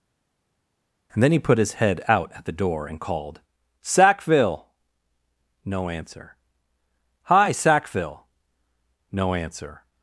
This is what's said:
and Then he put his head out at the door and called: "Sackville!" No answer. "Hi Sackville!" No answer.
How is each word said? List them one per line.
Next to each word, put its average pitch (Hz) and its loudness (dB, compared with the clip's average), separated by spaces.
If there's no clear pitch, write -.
and 107 2
Then 143 4
he 165 2
put 123 2
his 107 0
head 101 0
out 107 0
at - -14
the - -8
door 80 -4
and 78 -12
called: 73 -8
"Sackville!" 156 2
No 95 -4
answer. - -12
"Hi 196 4
Sackville!" 110 0
No 95 -2
answer. 78 -10